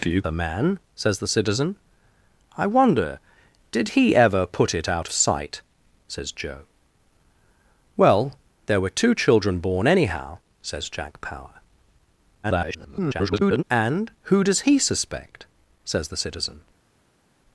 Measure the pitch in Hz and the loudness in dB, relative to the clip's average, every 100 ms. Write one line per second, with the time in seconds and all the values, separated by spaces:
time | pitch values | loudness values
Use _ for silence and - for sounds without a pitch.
0 | 87 90 85 82 85 87 160 190 _ - | 0 -2 -2 -4 -6 -2 -4 -4 _ -4
1 | 110 98 104 - 107 107 156 196 _ _ | -4 -2 -2 2 2 2 -2 -4 _ _
2 | _ _ _ _ _ - 196 247 262 143 | _ _ _ _ _ -4 2 4 4 4
3 | 78 67 _ _ _ _ _ 226 214 269 | 0 -6 _ _ _ _ _ -2 0 4
4 | 247 123 113 95 92 - 117 85 78 85 | 4 6 6 4 -2 0 0 0 -2 -4
5 | 80 - - 73 73 - _ _ _ _ | -4 -2 0 0 -6 -14 _ _ _ _
6 | _ - 69 - 76 67 - _ _ _ | _ -10 -10 -8 -10 -12 -18 _ _ _
7 | _ _ _ _ _ _ _ _ _ - | _ _ _ _ _ _ _ _ _ 2
8 | 180 101 139 - _ _ - 104 95 - | 4 4 0 -8 _ _ -2 0 0 0
9 | 233 233 - 113 98 90 95 92 120 190 | 0 2 4 4 4 -2 -2 0 2 2
10 | 123 80 69 80 _ _ - 73 - - | 0 -4 -10 -16 _ _ -12 -10 -10 -10
11 | 73 - - 73 65 - _ _ _ _ | -12 -12 -12 -12 -16 -20 _ _ _ _
12 | _ _ _ _ 104 90 - - - - | _ _ _ _ -2 -2 -2 -8 -10 -4
13 | 165 - 101 104 196 131 - 120 113 165 | -4 0 -2 0 0 0 0 0 0 -2
14 | 226 _ - 196 196 185 - 277 - - | -4 _ 0 2 2 0 2 2 2 -4
15 | - - - - - _ _ _ - 92 | -6 -10 -12 -20 -20 _ _ _ -6 -6
16 | 78 90 80 - - 76 _ _ _ _ | -6 -8 -8 -8 -10 -12 _ _ _ _
17 | _ _ _ _ _ | _ _ _ _ _